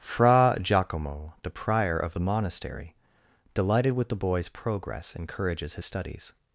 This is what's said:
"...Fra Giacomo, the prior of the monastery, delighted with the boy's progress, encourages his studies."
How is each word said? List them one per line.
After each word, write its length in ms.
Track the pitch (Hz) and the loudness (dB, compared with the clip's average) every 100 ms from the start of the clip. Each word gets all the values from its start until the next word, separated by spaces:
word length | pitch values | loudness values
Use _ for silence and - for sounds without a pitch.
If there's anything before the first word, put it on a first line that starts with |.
"...Fra 560 | - - 120 127 127 - | -8 4 6 8 6 2
Giacomo, 760 | 95 101 92 80 73 71 78 - | 2 2 2 -4 -4 -8 -12 -12
the 80 | - | -12
prior 440 | - - 110 98 | -6 0 0 2
of 200 | 82 82 | 0 -2
the 80 | - | -2
monastery, 760 | 90 107 98 - - - - _ _ _ _ _ _ | 0 0 0 -4 -6 -10 -14 _ _ _ _ _ _
delighted 400 | - 95 110 131 | -2 2 4 4
with 140 | 127 120 | 0 -2
the 80 | |
boy's 320 | 101 95 90 87 | 0 0 0 -2
progress, 680 | - 117 101 - - - | -6 -4 -4 -6 -10 -10
encourages 600 | - 85 - 92 85 76 | -8 -8 -4 -4 -2 -6
his 120 | - | -6
studies." 520 | - 98 87 - - _ _ | -4 -4 -6 -10 -14 _ _